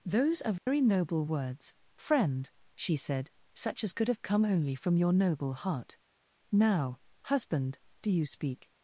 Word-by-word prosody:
"Those 265 - +2
are 220 - -1
very 255 +10 0
noble 175 - +3
words, 140 -4 -3 0.2
friend," 145 - +1 0.2
she 165 - 0
said, 135 +1 -1 0.2
"such - - 0
as 205 - +2
could 225 +2 -1
have 245 -3 0
come 210 +2 +2
only 165 -9 +1
from 175 +7 0
your 175 0 +4
noble 165 -8 +2
heart. 130 -2 -5 0.5
Now, 180 - +3 0.2
husband, 145 - 0 0.2
do 215 - -1
you 170 -5 +2
speak?" 140 -2 -3
175 Hz, 155 wpm, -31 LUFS, 140-215 Hz, 0.5 s, your